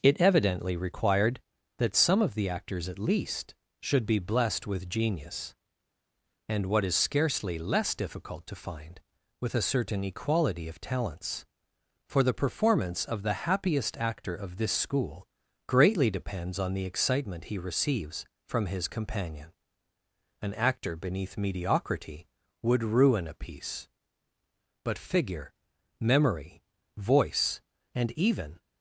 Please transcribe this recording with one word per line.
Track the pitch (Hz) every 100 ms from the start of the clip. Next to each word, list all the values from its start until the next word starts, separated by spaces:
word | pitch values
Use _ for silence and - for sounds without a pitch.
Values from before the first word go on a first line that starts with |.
It | - 143
evidently | 180 175 98 90 92
required | 87 90 - 107 98 110 131 _ _ _ _
that | 117
some | - - 202
of | 180
the | 107 95
actors | 87 - 92 85
at | 92
least | 107 208 - - - - _ _
should | - 139
be | 110 107
blessed | 90 117 120 - 107
with | 95 90
genius, | 110 113 87 71 - - _ _ _ _ _ _ _ _ _ -
and | 107 95
what | 104
is | 95 -
scarcely | - 143 156 - 101 82
less | 82 180 214
difficult | - 98 90 - 90 -
to | -
find, | - 78 78 - _ _ _ _
with | 120
a | 120
certain | - 127 110 101
equality | 98 - - 160 139 85 80
of | -
talents; | - 131 107 78 - - - _ _ _ _ _ _
for | 139
the | 127
performance | - 135 - 220 190 92 90
of | - 107
the | 101 101
happiest | - 196 185 147 - -
actor | 117 113 -
of | 87 98 92
this | 110
school | - - 139 95 78 - _ _ _ -
greatly | 127 170 214 120
depends | 95 - 95 87 92
on | 92
the | 95 92
excitement | - - 131 117 87 -
he | 101
receives | 90 - - 127 76 - - _ _
from | 120 95
his | 92 -
companion; | - 107 104 87 76 76 _ _ _ _ _ _ _ _ _
an | 104
actor | 98 123 127 95 82
beneath | 92 92 95 -
mediocrity | 101 90 90 151 - 82 - 76 - _ _ _
would | 117 123
ruin | 113 113 139 110 80
a |
piece. | - - 73 - - - _ _ _ _ _ _ _ _ _
"But | 117 104
figure, | - 185 110 80 71 _ _ _ _ _ 113
memory, | 139 143 82 73 - _ _ _ -
voice, | 98 139 85 - - - _ _ _
and | 123 117
even | - 208 147 78 82 _ _